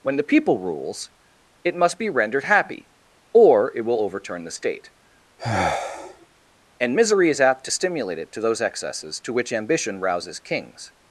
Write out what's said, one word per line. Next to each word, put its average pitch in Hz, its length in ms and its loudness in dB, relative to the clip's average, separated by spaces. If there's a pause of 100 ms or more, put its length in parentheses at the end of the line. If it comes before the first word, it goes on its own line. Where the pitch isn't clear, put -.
When 135 160 0
the 147 60 6
people 277 360 4
rules, 85 520 -6 (520)
it 175 120 -2
must 175 240 2
be 220 100 -2
rendered 131 360 0
happy, - 440 0 (440)
or 143 420 8
it 117 60 -4
will 113 200 0
overturn 92 420 -6
the 82 80 -12
State, - 400 -8 (1900)
and 123 160 -2
misery 202 360 2
is 135 100 -2
apt 131 240 2
to - 80 -6
stimulate 123 480 -4
it 80 140 -12
to 110 80 -10
those 113 200 0
excesses 82 600 -8
to 127 120 -8
which 120 200 -2
ambition 110 480 -4
rouses 87 400 -4
kings. - 520 -10 (180)